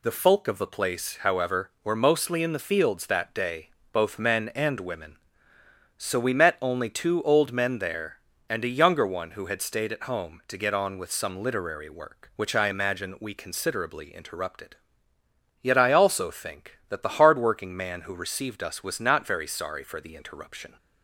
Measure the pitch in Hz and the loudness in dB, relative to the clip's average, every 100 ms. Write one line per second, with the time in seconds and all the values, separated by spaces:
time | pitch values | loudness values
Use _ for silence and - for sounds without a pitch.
0 | 117 - 185 196 - 98 98 - 95 87 | -4 4 6 6 2 -4 -6 0 -2 0
1 | - - 101 92 87 92 95 _ 107 110 | -8 -2 0 2 0 -2 -4 _ -4 2
2 | 135 160 - 170 165 151 - 202 147 90 | 4 4 0 -2 -2 -4 0 2 4 0
3 | - 90 - - 90 82 - _ _ 110 | -2 -2 -2 -4 -4 -4 -14 _ _ 0
4 | 107 - 113 113 110 - 151 120 90 80 | 0 0 0 0 -2 -2 -2 -2 -8 -10
5 | 78 76 _ _ _ _ - _ _ _ | -12 -20 _ _ _ _ -20 _ _ _
6 | - 123 123 127 170 - 131 127 117 - | -2 0 2 6 4 4 -2 0 -2 -2
7 | 170 175 - 151 139 123 123 120 90 82 | 0 0 4 6 4 0 -2 -2 -4 -6
8 | 78 - _ _ _ 113 123 127 170 160 | -10 -14 _ _ _ -4 -2 4 4 6
9 | 101 90 82 104 92 95 - 113 110 110 | 0 0 -6 -8 -6 -6 -4 -4 -4 -6
10 | - 120 85 82 - 95 104 101 98 95 | -4 -4 -6 -14 -16 -4 -2 0 -2 -6
11 | 87 - 101 92 117 117 87 76 76 78 | -6 -4 -4 -4 -4 -4 -6 -8 -12 -14
12 | 76 _ - - 107 117 104 98 98 92 | -16 _ -18 -6 0 2 0 0 -2 -2
13 | 95 95 107 98 98 - 98 95 82 78 | -8 -10 -12 -10 -10 -4 -2 -2 -6 -8
14 | 78 85 - 87 92 - - - _ _ | -14 -16 -14 -8 -8 -8 -20 -20 _ _
15 | _ _ _ _ _ _ 127 131 123 151 | _ _ _ _ _ _ 2 4 6 8
16 | 196 - 90 - 90 73 - - _ 101 | 6 4 -4 -8 -12 -12 -20 -20 _ -6
17 | - - 156 147 117 107 92 90 92 87 | -6 8 8 10 2 0 -6 -8 -6 -8
18 | 85 87 90 - 135 110 85 - 95 - | -10 -8 -6 -6 -6 -6 -8 -6 -8 -2
19 | 117 143 - 90 78 - 78 76 - 78 | 2 2 0 -6 -4 -8 -8 -8 -10 -12
20 | 78 80 - 73 - - - - _ _ | -12 -16 -16 -14 -16 -14 -16 -20 _ _